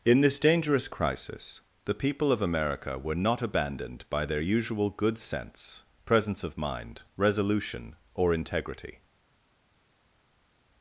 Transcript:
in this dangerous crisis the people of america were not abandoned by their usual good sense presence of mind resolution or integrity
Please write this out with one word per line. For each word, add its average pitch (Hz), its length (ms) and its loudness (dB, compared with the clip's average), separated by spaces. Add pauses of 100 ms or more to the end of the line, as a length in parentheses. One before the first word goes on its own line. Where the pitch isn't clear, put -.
in 123 180 8
this 143 180 4
dangerous 151 480 4
crisis - 720 -6 (240)
the 104 80 -2
people 139 380 0
of 107 100 2
america 76 560 0
were 78 220 -2
not 117 240 0
abandoned 71 640 -4
by 73 160 -2
their 76 160 0
usual 104 480 0
good 110 300 0
sense - 640 -8 (220)
presence 104 380 2
of 80 140 -6
mind 60 460 -6 (120)
resolution 101 800 0 (180)
or 87 180 4
integrity 80 680 -4 (1800)